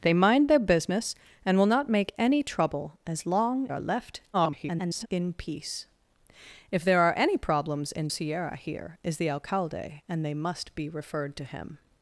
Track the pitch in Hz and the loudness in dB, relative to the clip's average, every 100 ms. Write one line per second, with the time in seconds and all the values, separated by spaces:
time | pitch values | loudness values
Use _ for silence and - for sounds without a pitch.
0 | 170 170 190 262 294 302 202 165 - 190 | 4 6 6 6 6 6 6 2 4 -2
1 | - - - _ 196 190 202 240 285 208 | -2 -10 -18 _ 2 4 6 4 2 0
2 | 196 - 240 294 285 - 160 143 147 _ | 0 0 2 2 0 0 0 -2 -8 _
3 | - 160 170 190 233 262 262 139 156 226 | -8 -6 0 0 0 -2 -4 -6 -4 -4
4 | - - _ 196 160 143 147 165 180 170 | -6 -20 _ 0 0 -2 -6 -4 -4 -6
5 | - 185 180 175 - 151 - - - _ | -4 -4 -4 -6 -10 -10 -10 -12 -14 _
6 | _ _ _ - - - _ 180 190 180 | _ _ _ -20 -20 -20 _ -2 4 6
7 | 170 - - 339 - 151 147 147 143 - | 4 4 2 0 2 0 0 -4 -4 -4
8 | 156 - 151 160 165 135 - 151 - 160 | -4 -4 -4 -4 -6 -8 -8 -8 -10 -8
9 | - 156 165 143 - 196 165 156 - 147 | -6 -2 -2 -4 -4 -2 -2 -6 -10 -14
10 | - 170 151 147 165 175 - - 151 160 | -6 -4 -2 -2 -4 -6 -10 -8 -8 -8
11 | 147 156 143 - 135 - 78 151 _ _ | -8 -6 -6 -8 -12 -10 -12 -16 _ _